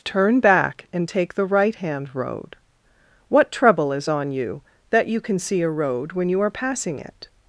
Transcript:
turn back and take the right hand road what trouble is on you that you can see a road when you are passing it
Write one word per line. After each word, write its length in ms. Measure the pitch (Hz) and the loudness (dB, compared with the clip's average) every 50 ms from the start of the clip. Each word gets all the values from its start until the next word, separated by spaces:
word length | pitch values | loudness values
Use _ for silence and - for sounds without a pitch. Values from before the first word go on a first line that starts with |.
| _ | _
turn 360 | - - 196 190 208 240 262 | -4 0 2 4 4 4 6
back 480 | 240 202 190 170 139 139 - - - _ - | 6 6 6 6 4 0 -4 -10 -20 _ -4
and 160 | 175 170 165 | -4 -4 0
take 260 | - 196 175 175 - | 0 -2 -2 0 -2
the 120 | - 196 | -4 -2
right 300 | 185 196 202 202 220 214 | 2 2 2 2 2 0
hand 380 | - 190 160 147 139 139 131 131 | -4 -6 -6 -6 -6 -8 -8 -6
road 420 | 131 123 127 - - - - - _ _ _ _ _ _ _ _ _ _ _ _ _ _ _ | -6 -6 -6 -6 -10 -12 -16 -20 _ _ _ _ _ _ _ _ _ _ _ _ _ _ _
what 240 | - 285 285 - | 4 4 4 2
trouble 400 | - - 269 233 190 160 151 139 | 0 4 6 6 6 6 0 0
is 160 | 139 139 139 160 | -2 -2 -2 -2
on 240 | 156 147 143 143 | -2 -2 -2 -4
you 300 | 135 135 123 101 95 143 _ _ _ _ _ _ | -4 -4 -4 -4 -6 -8 _ _ _ _ _ _
that 180 | - 226 - - | 0 0 0 0
you 120 | 220 226 | -4 -6
can 180 | - - 196 180 | -2 -2 -4 -4
see 240 | - - 202 180 | -2 -2 -2 -2
a 80 | 170 165 | -2 -2
road 420 | 156 151 151 139 123 123 139 160 | -2 -2 -2 -2 -2 -4 -6 -6
when 160 | 185 185 180 180 | -6 -4 -2 -2
you 120 | 185 190 | 0 0
are 100 | 208 208 | -2 -2
passing 500 | 208 - 254 262 269 247 - 185 147 117 | -4 -4 -6 -6 -6 -6 -6 -8 -8 -8
it 280 | - - _ _ - - _ _ _ | -12 -16 _ _ -20 -20 _ _ _